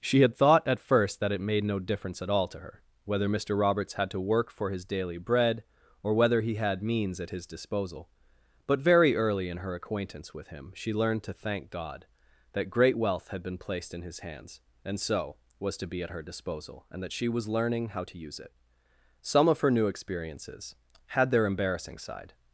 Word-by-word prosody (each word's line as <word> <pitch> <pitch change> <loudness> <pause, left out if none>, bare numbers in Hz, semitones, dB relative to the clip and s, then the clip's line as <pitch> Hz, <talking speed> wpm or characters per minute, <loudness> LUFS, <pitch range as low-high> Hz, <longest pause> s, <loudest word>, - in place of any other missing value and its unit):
She 135 - +5
had 125 -3 +7
thought 155 +3 +7
at 130 -1 +2
first 100 -1 +3
that 100 -1 0
it 100 - -1
made 105 +2 0
no 100 -1 -1
difference 95 -1 -5
at 90 - -7
all 100 -3 +3
to - - -14
her, - - -16 0.2
whether 100 0 0
Mister 105 0 -1
Roberts 100 -1 +1
had 100 -2 -1
to 100 - -4
work 110 +5 +1
for 95 - -4
his 90 -2 -6
daily 90 -3 -4
bread, 115 +3 +2 0.4
or 105 +1 0
whether 120 0 +5
he 110 0 -2
had 100 -3 -1
means 105 -4 -1
at 85 -1 -7
his 90 -1 -8
disposal; 90 +1 -7 0.6
but 140 0 +2
very 170 0 +7
early 105 -4 +1
in 90 -1 -7
her 90 0 -6
acquaintance 100 +2 -7
with - - -13
him - - -15
she 110 +3 -5
learned 110 0 +1
to - - -9
thank 105 -3 -6
God, - - -9 0.5
that 95 - -3
great 125 +3 +5
wealth 115 -2 -1
had 95 -3 -7
been 90 0 -7
placed 90 -2 -7
in 85 - -8
his 85 -1 -11
hands, - - -13 0.2
and 100 +1 -4
so, - - -2 0.2
was 100 0 -3
to 95 - -7
be 90 +1 -6
at 85 - -7
her - - -8
disposal, 75 - -10
and 95 +1 -9
that 90 - -8
she 120 - -2
was 120 -1 -2
learning 115 +1 -1
how 90 -3 -6
to 90 - -15
use 75 -3 -11
it. - - -17 0.7
Some 145 +3 +5
of 160 - +3
her 140 - +4
new 115 -3 +4
experiences 85 -7 -7 0.3
had 130 0 +3
their 120 -3 +5
embarrassing 95 -3 -2
side. - - -12
100 Hz, 215 wpm, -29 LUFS, 95-115 Hz, 0.7 s, had